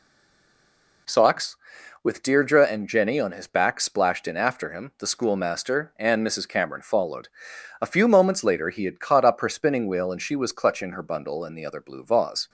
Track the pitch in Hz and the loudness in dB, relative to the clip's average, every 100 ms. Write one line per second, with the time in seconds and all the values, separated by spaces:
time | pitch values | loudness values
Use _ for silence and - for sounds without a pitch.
0 | _ _ _ _ _ _ _ _ _ _ | _ _ _ _ _ _ _ _ _ _
1 | - - 113 - - - - - - - | -2 4 4 4 -8 -12 -20 -20 -20 -6
2 | 120 - 131 139 135 147 143 107 98 113 | -6 -4 2 2 4 4 4 2 -2 0
3 | 104 143 104 90 90 92 98 - - 104 | 2 0 -4 -6 -4 0 0 0 -4 0
4 | 90 90 - 85 120 - 78 85 135 _ | 0 0 -6 -2 -2 -2 -10 -10 -14 _
5 | 101 - 117 98 87 82 - 135 156 - | -8 -2 -2 0 -2 -4 -2 -4 -4 -4
6 | 110 110 110 101 92 107 82 71 - 107 | 0 0 0 -4 -4 -4 -4 -6 -2 0
7 | 85 65 - - - - - - 110 175 | 0 -6 -14 -20 -20 -18 -20 -8 -2 2
8 | 233 196 190 185 110 82 82 110 92 - | 6 6 6 2 0 0 -2 -4 -6 -6
9 | - 139 123 110 117 - 151 135 104 92 | 2 6 6 2 -6 -2 0 0 -2 -2
10 | 92 90 - 143 120 - 113 - 92 87 | -2 -6 -6 -4 -4 0 -2 0 -10 -10
11 | 78 80 73 76 82 80 76 71 71 65 | -8 -8 -6 -8 -8 -10 -10 -12 -14 -18
12 | 65 113 76 - - | 0 0 2 -6 -8